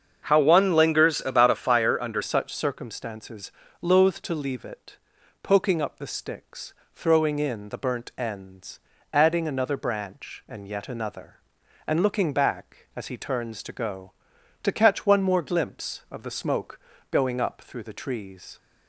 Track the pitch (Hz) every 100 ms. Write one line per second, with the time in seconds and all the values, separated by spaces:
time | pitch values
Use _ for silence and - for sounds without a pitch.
0 | _ _ - 156 143 175 196 160 160 156
1 | 160 151 135 123 123 110 - 120 113 131
2 | 120 107 - 139 - - 147 - 123 -
3 | 120 110 - 110 - _ _ _ 175 185
4 | 190 - - 160 139 123 107 107 - -
5 | _ _ _ _ - 196 208 170 147 _
6 | 139 - - 113 _ - - _ _ _
7 | 165 160 156 147 147 110 104 101 127 123
8 | - - 120 101 95 95 - - _ _
9 | _ 147 160 170 165 131 127 139 127 107
10 | 98 - - - _ 107 98 104 117 117
11 | 107 - 73 _ _ _ _ _ - 156
12 | 196 208 170 139 135 90 - _ _ -
13 | - 120 - 127 117 110 - 101 113 95
14 | 95 _ _ _ _ _ - - 226 226
15 | - 202 190 185 139 175 110 - - -
16 | _ 131 117 - 156 127 - - _ _
17 | _ 151 131 123 117 - - 127 110 104
18 | - 120 98 95 - - _ _